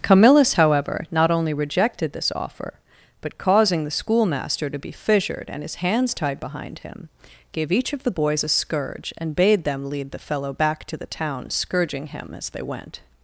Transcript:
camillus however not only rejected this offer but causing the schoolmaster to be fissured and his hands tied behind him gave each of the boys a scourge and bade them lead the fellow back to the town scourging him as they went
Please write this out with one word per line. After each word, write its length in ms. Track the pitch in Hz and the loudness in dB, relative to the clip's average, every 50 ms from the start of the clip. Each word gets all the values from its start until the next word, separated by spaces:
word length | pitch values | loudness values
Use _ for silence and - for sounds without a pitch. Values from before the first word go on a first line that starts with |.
| - | 6
camillus 500 | - 196 190 208 247 285 302 262 - - | 6 8 8 10 8 8 8 6 4 4
however 520 | - 160 156 151 143 143 - - - 165 - | 4 4 4 4 2 0 -2 -6 -6 -6 -4
not 180 | 170 160 160 160 | 0 2 2 4
only 240 | 170 165 165 156 151 | 2 2 0 0 -2
rejected 600 | 143 151 147 - 180 202 240 - - 165 147 143 | -2 -4 -2 0 0 0 0 0 -4 -4 -4 -4
this 180 | - - - - | -4 -4 -4 -2
offer 460 | - - - - - - - _ _ _ _ _ _ _ _ _ _ | -2 -6 -6 -8 -10 -10 -10 _ _ _ _ _ _ _ _ _ _
but 180 | - 156 - | -10 -10 -10
causing 460 | - - 190 190 214 220 196 185 160 151 | -2 2 4 6 6 6 4 2 0 -2
the 60 | 147 | -2
schoolmaster 800 | - - - - 220 233 226 185 151 135 - - - - 151 139 | -6 -6 -2 2 2 4 4 2 0 -2 -2 -4 -4 -4 -4 -4
to 80 | 143 | -4
be 140 | 143 - - | -6 -8 -10
fissured 580 | 156 - - - 214 202 190 - - - - - | -12 -6 2 2 4 4 2 0 -6 -8 -8 -8
and 120 | - 143 | -8 -8
his 140 | 147 160 - | -8 -10 -8
hands 380 | - 185 180 202 247 254 240 - | -4 -2 0 2 2 0 0 -2
tied 260 | - 165 143 139 143 | -2 -2 -2 -2 -4
behind 400 | - 135 139 127 - - - - | -8 -8 -8 -8 -10 -10 -12 -12
him 300 | - - - - - - _ _ - - - - _ _ | -12 -12 -12 -12 -16 -18 _ _ -20 -20 -20 -20 _ _
gave 200 | - 156 156 147 | -4 -4 0 2
each 200 | 175 240 254 - | 2 0 2 -2
of 120 | - 262 - | -6 -2 -2
the 80 | 247 | -2
boys 300 | 180 - 151 151 151 147 | 0 0 0 0 0 0
a 60 | - | -2
scourge 640 | 151 - - - _ - 147 135 - - - - - - | -2 -2 -4 -2 _ -4 -4 -4 -4 -8 -10 -12 -12 -8
and 180 | - 165 160 147 | -6 -6 -2 2
bade 300 | 180 180 208 214 180 156 | 4 4 4 4 4 2
them 240 | 147 139 135 139 139 | -4 -4 -4 -6 -6
lead 220 | 147 143 139 139 | -4 -6 -6 -6
the 60 | - | -10
fellow 360 | 175 - - 151 139 139 139 135 | -12 -6 -4 -4 -4 -4 -6 -2
back 320 | - 156 156 156 - - | 0 0 0 0 -2 -8
to 100 | - - | -12 -10
the 100 | - - | -10 -10
town 440 | _ - - 160 151 139 127 - - | _ -6 -4 -4 -4 -4 -6 -8 -6
scourging 560 | - - - _ - 180 175 147 - 135 151 | -6 -6 -4 _ 0 0 0 0 -2 -8 -8
him 280 | 147 - - - - - | -8 -10 -10 -10 -10 -12
as 160 | - - - | -10 -12 -10
they 120 | - - | -8 -8
went 400 | - 131 135 - - - - - - _ _ _ | -6 -6 -8 -8 -10 -14 -18 -18 -20 _ _ _